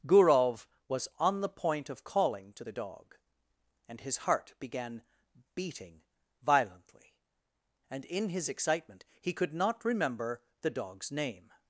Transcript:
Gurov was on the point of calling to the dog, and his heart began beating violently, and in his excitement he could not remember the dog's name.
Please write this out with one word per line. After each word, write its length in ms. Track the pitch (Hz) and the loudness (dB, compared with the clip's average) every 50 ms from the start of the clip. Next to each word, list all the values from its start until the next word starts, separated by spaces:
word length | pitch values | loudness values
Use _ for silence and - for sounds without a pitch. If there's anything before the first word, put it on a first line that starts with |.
| - | 4
Gurov 600 | 131 175 202 185 165 147 131 127 127 117 110 - _ _ _ _ | 8 8 8 10 8 8 6 6 2 0 -4 -16 _ _ _ _
was 200 | _ 135 131 - - _ - | _ -4 -4 -4 -10 _ 0
on 220 | 156 185 196 196 | 0 2 2 0
the 80 | 196 185 | -4 -6
point 400 | _ - - 165 151 151 139 - | _ -2 -2 -2 -2 -2 -4 -10
of 140 | 175 - _ | -12 -12 _
calling 500 | - - 202 185 139 110 98 95 101 101 | -4 0 2 2 2 0 -4 -12 -16 -16
to 100 | - | -12
the 120 | 156 117 | -12 -10
dog, 460 | 98 120 110 98 90 - - _ - _ _ _ _ _ _ _ _ _ _ _ _ _ _ | -8 -8 -8 -8 -10 -16 -20 _ -20 _ _ _ _ _ _ _ _ _ _ _ _ _ _
and 120 | - 117 113 | -16 -16 -12
his 180 | - 135 131 | -8 -8 -8
heart 360 | - - 185 160 - - - - _ | -4 2 0 0 0 0 -12 -14 _
began 420 | - 120 139 127 123 120 117 113 _ _ _ _ _ _ _ 123 _ _ _ | -12 -8 -6 -6 -6 -6 -10 -12 _ _ _ _ _ _ _ -20 _ _ _
beating 460 | 180 185 180 - - 98 85 82 80 _ _ _ _ _ _ _ _ | -8 -8 -8 -10 -12 -16 -16 -18 -20 _ _ _ _ _ _ _ _
violently, 760 | 127 147 143 139 120 98 90 90 _ _ _ - - _ _ _ _ _ _ _ _ _ _ _ _ _ _ _ _ _ | 2 4 4 4 4 0 -8 -20 _ _ _ -20 -20 _ _ _ _ _ _ _ _ _ _ _ _ _ _ _ _ _
and 160 | 131 135 127 | -12 -12 -8
in 240 | - 170 190 226 196 | -6 -4 -4 -4 -2
his 200 | 170 185 151 151 | -4 -4 -4 -4
excitement 560 | 131 - - 160 156 165 - - 101 95 - _ _ _ | -4 -2 0 0 0 0 -2 -14 -20 -20 -20 _ _ _
he 120 | - - - | -6 -4 0
could 200 | - 180 139 151 | 0 -2 -2 0
not 300 | 165 185 214 226 - - | 0 0 0 0 -2 -2
remember 580 | 226 247 214 165 135 123 110 117 117 120 - _ _ _ _ | -2 0 2 0 -2 -2 -4 -4 -6 -6 -8 _ _ _ _
the 80 | - 160 | -4 -2
dog's 420 | - 135 107 95 95 98 - - | -2 -2 -6 -6 -10 -12 -12 -8
name. 400 | 143 147 151 131 104 90 87 - - _ _ | -4 -4 -4 -4 -6 -10 -20 -20 -20 _ _